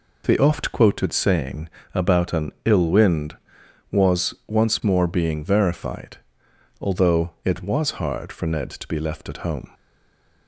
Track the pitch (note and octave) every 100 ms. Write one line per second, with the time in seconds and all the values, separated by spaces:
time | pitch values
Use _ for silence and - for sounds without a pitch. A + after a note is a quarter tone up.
0 | _ _ - A2+ C#3+ D3+ - - A2 -
1 | F2+ - G#2 F2+ C2 D2+ D#2+ - _ G2
2 | F2+ F2+ F2 E2 D#2 _ - G2+ E2+ F#2+
3 | G#2 D#2+ D2+ - _ _ - _ _ G2+
4 | F#2+ F2+ - - - A2 A2+ - G#2+ F#2
5 | F2 F2+ E2 D#2 D2+ G#2 F#2+ E2+ B1+ B1
6 | - - _ _ _ _ _ _ G2 F#2
7 | F2+ E2+ E2 _ F#2+ F2 F#2+ B2+ D#3 -
8 | D#2 A#1+ - - E2 D#2 B1 - - D#2
9 | D#2 D#2 - D2+ F2 C#2+ - _ _ _
10 | _ _ _ _